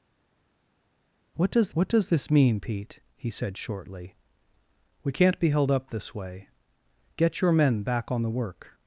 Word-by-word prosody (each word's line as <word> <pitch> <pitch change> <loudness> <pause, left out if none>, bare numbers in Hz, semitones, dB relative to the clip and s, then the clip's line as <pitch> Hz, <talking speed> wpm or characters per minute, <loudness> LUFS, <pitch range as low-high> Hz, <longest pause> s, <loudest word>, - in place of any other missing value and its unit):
"What 180 +4 +1
does 230 -5 +2
what 175 +4 +1
does 225 -5 +2
this 165 -5 +1
mean, 135 -8 +5
Pete?" 100 0 -8 0.2
he 115 - -6
said 100 -1 -1
shortly. 95 -3 -8 0.9
"We 140 - -1
can't 180 +6 +3
be 165 - +3
held 145 -2 +2
up 135 -1 0
this 110 -4 -6
way. 95 -2 -10 0.7
Get 165 0 +1
your 180 -2 +4
men 145 -9 +3
back 120 +3 -3
on 120 -2 0
the 115 - -1
work." 115 -5 -7
125 Hz, 160 wpm, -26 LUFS, 105-160 Hz, 0.9 s, mean